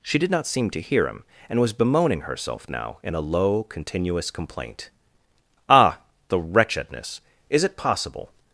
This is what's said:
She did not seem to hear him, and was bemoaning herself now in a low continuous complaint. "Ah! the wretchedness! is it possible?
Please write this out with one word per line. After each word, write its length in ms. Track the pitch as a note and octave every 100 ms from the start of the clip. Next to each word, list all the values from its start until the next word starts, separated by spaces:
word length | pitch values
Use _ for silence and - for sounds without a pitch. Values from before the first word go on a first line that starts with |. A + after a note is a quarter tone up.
She 160 | - D3+
did 140 | F#3
not 160 | F3 -
seem 220 | C3 A2
to 100 | -
hear 260 | - C3 C#2
him, 160 | G#1 - _ -
and 100 | A#2
was 140 | A#2+
bemoaning 480 | A2 A#2 D3+ E3+ E2
herself 460 | D2 B1 - A1+ -
now 300 | B1 A1 -
in 100 | -
a 60 | E2
low 440 | D2+ E2+ G2 G#2+
continuous 680 | A2 - D2+ F#2+ F2+ F2 -
complaint. 580 | - D#2+ - A#1 G#1+ - _ _ _ _ _ _ _ -
"Ah! 300 | C3 G2 - _ _ _
the 100 | F#2
wretchedness! 840 | E2 G2+ A2 - - B1 - - _ _ _
is 140 | D3
it 120 | F#3 -
possible? 560 | C#3 - - - - _ _